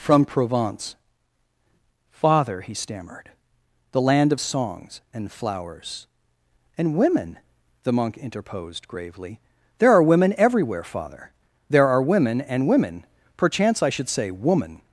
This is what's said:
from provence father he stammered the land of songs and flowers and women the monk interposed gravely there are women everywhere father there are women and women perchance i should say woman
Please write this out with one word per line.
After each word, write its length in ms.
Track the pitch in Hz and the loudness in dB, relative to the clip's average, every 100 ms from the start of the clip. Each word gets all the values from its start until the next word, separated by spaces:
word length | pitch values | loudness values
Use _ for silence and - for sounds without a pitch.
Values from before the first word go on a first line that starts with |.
from 240 | - 147 | 4 4
provence 680 | 139 - 120 123 110 - - - _ _ _ _ _ _ _ _ _ _ _ | 4 0 0 -2 -2 -6 -16 -18 _ _ _ _ _ _ _ _ _ _ _
father 520 | _ 156 156 120 92 | _ 2 2 0 -6
he 120 | 95 | -10
stammered 560 | 104 - 101 87 - - _ _ _ _ _ _ | -12 -10 -12 -14 -18 -20 _ _ _ _ _ _
the 100 | 135 | 0
land 320 | 131 139 147 | 2 4 2
of 80 | 143 | 0
songs 640 | - 139 113 - - - _ | -2 -4 -6 -10 -16 -20 _
and 160 | 117 101 | -12 -12
flowers 760 | - 117 95 87 78 - - - _ _ _ _ _ _ - | -8 -8 -6 -10 -14 -16 -16 -18 _ _ _ _ _ _ -4
and 180 | 170 | -2
women 440 | 151 311 359 85 82 _ _ _ _ | 2 2 0 -4 -16 _ _ _ _
the 80 | 131 | -2
monk 260 | 123 117 - | 0 -2 -6
interposed 680 | 131 107 - 101 85 85 - | -12 -12 -10 -12 -10 -14 -12
gravely 540 | 90 87 87 92 113 _ _ _ _ | -12 -12 -12 -16 -16 _ _ _ _
there 120 | 240 | 6
are 100 | 202 | 6
women 340 | 160 170 185 202 | 6 6 4 4
everywhere 480 | 233 247 127 90 | 2 2 -2 -6
father 480 | - 95 76 67 - _ _ _ _ | -8 -10 -10 -16 -20 _ _ _ _
there 200 | 143 139 | 4 4
are 120 | 131 | 2
women 400 | 135 202 120 120 | 2 2 2 0
and 280 | 143 127 139 | -4 -2 2
women 380 | 269 110 87 - _ _ | 2 0 -6 -18 _ _
perchance 480 | - 175 - 208 226 | -2 -2 2 0 2
i 60 | 147 | -2
should 200 | - 131 | -2 -6
say 220 | - 101 | -4 -6
woman 520 | 92 127 185 82 80 _ | -2 0 0 -2 -14 _